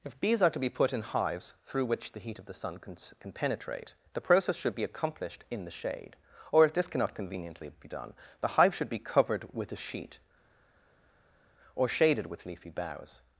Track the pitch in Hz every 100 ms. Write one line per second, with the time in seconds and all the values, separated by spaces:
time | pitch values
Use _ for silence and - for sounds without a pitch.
0 | 139 - 202 226 180 147 127 - 135 123
1 | 107 120 90 90 - - - 135 123 117
2 | - 104 110 104 101 92 95 85 - 87
3 | - - 98 - 143 113 - 53 - -
4 | _ - - 180 - - - 107 104 -
5 | 156 - 87 - - 113 85 - 104 -
6 | 50 - _ - - 160 156 175 180 135
7 | 104 - 95 92 85 80 76 - 80 73
8 | 57 - - - - - 185 - 131 113
9 | - 143 120 104 110 113 104 101 - 104
10 | - - _ _ _ _ _ _ _ _
11 | _ _ _ _ _ _ - - 123 -
12 | 160 127 85 85 90 87 85 80 85 76
13 | 76 - _